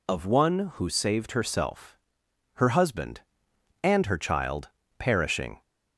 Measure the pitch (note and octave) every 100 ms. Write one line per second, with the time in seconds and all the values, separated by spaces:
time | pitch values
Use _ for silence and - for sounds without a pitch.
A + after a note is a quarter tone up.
0 | - F#2 F2+ B2+ D#3+ F3+ G3 - F2 -
1 | G#2+ A2 A2+ A#2+ G#2+ - D2 - - _
2 | _ _ _ _ _ - B2 C#3 F3+ G#2
3 | B1 A1+ _ _ _ _ _ _ F#3 G3+
4 | C3+ F2 - D2+ C2 D2 - _ _ _
5 | - G2+ D2+ - B1 G#1+ _ _ _